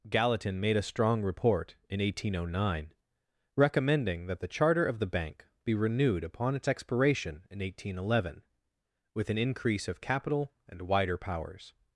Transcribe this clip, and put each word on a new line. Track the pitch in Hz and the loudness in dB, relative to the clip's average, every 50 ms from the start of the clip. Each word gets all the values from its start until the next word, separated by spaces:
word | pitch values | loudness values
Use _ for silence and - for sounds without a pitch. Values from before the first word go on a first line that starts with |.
| _ 107 | _ 0
Gallatin | 104 110 117 123 117 104 - 104 95 92 | 0 2 4 2 2 0 -2 -4 -2 0
made | 98 107 110 | 0 2 2
a | 104 | 2
strong | - - - - 113 110 117 113 | 0 -2 0 2 2 4 4 2
report | 101 95 90 - - 120 104 82 82 - - _ _ | 0 -2 -2 2 2 2 2 2 -2 -8 -16 _ _
in | _ 98 98 | _ -2 0
eighteen | 101 101 98 - - 107 95 | 0 0 -2 -2 -4 -2 -2
oh | 87 87 | -2 -2
nine, | 85 85 92 104 101 87 78 76 78 _ _ _ _ _ _ _ _ _ _ _ _ _ | -2 0 0 0 0 0 -2 -6 -10 _ _ _ _ _ _ _ _ _ _ _ _ _
recommending | - 139 147 - 151 135 135 151 151 123 95 87 82 87 | 2 2 4 4 2 2 2 2 2 2 -2 -2 -4 -4
that | 90 92 - | -6 -6 -6
the | - | -6
charter | - - - 151 160 170 170 170 | -8 0 2 2 4 4 2 0
of | - 120 | 0 0
the | 107 104 | -2 -4
bank | 92 - 90 82 78 - - - _ _ _ _ | -2 0 -2 -4 -4 -10 -16 -20 _ _ _ _
be | 120 110 | -2 0
renewed | 104 107 110 113 127 143 131 98 85 80 | 2 2 0 2 2 2 2 2 0 -2
upon | 82 - - 117 127 139 | -6 -6 -4 -2 -2 -2
its | 131 - | 0 -2
expiration | 139 131 - - - 127 120 131 147 139 - - 82 76 78 92 _ | -2 -2 -2 -4 -2 0 2 4 4 2 0 -4 -8 -10 -10 -16 _
in | - 101 | -8 -6
eighteen | 95 95 - - - 101 92 92 | -6 -6 -6 -8 -8 -8 -6 -4
eleven, | 92 104 117 117 95 85 78 82 _ _ _ _ _ _ _ _ _ _ _ _ _ _ _ | 0 2 2 2 2 0 -8 -10 _ _ _ _ _ _ _ _ _ _ _ _ _ _ _
with | 110 104 - | -4 -2 0
an | 107 | 0
increase | 110 117 131 127 - - 120 107 95 - | 0 0 0 -2 0 0 0 0 0 -2
of | - 90 - | -6 -8 -8
capital | - - 131 - - 143 147 143 143 135 _ _ _ | -4 -2 -2 -2 0 -2 -2 -2 -2 -4 _ _ _
and | - 95 87 90 | -18 -14 -12 -2
wider | 87 98 98 98 87 90 85 | 2 2 2 4 2 -2 -4
powers. | - 95 87 82 78 80 - 98 - - _ _ _ _ _ | -4 -6 -4 -4 -6 -8 -12 -16 -20 -20 _ _ _ _ _